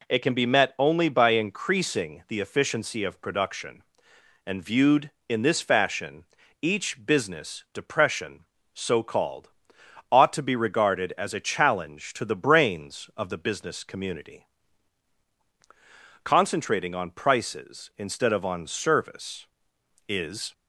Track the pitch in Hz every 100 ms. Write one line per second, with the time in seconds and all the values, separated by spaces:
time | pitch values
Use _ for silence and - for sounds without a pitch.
0 | _ 127 135 123 120 139 135 - 143 170
1 | 165 127 117 113 107 - - 190 170 107
2 | 80 80 _ 107 95 143 139 117 101 113
3 | 95 - 104 98 95 - 73 58 _ _
4 | _ _ _ _ - 95 87 120 143 147
5 | 147 _ - 113 131 165 - 120 95 -
6 | 76 76 _ _ _ _ 160 202 - -
7 | 104 147 98 80 - - _ - - 156
8 | 147 - 71 69 _ _ _ - - 117
9 | 113 110 78 67 _ _ _ _ - -
10 | _ 123 151 - 131 123 113 101 104 90
11 | 90 - 98 101 - - 147 104 76 76
12 | - - 107 104 131 160 127 85 71 -
13 | - - 95 98 113 98 90 - - 98
14 | 95 80 - 82 _ _ _ _ _ _
15 | _ _ _ _ _ _ _ _ _ -
16 | - - - 160 190 175 - 101 87 90
17 | 87 - 139 127 - - 62 - - -
18 | 101 - 123 104 92 87 78 - 165 143
19 | - - - - - _ _ _ _ _
20 | - 98 80 107 - _